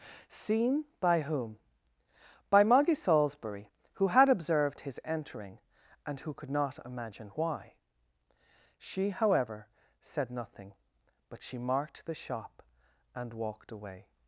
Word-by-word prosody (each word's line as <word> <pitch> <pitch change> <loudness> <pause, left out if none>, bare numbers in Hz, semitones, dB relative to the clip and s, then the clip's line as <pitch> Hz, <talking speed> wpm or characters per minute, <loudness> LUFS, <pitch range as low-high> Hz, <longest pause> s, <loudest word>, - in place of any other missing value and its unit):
Seen 240 +8 +2
by 175 -3 +4
whom? 130 -8 -4 0.9
By 200 0 +9
Moggy 275 +9 +6
Salisbury, 145 - +1 0.2
who 195 - +2
had 265 +8 +8
observed 155 - +2
his 140 -4 -7
entering, 145 -11 -7 0.5
and 145 -2 -5
who 155 +2 -7
could 145 -1 -13
not 145 0 -1
imagine 115 -4 -9
why; 160 0 -3 1.0
she, 195 +1 -2
however, 125 - +1 0.3
said - - -4
nothing, 100 -5 -10 0.6
but - - -13
she 130 - -2
marked 130 +5 -3
the 165 - -5
shop, - - -7 0.5
and 125 -2 -7
walked 110 -1 -7
away. 100 -4 -12
145 Hz, 120 wpm, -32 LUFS, 115-175 Hz, 1.0 s, By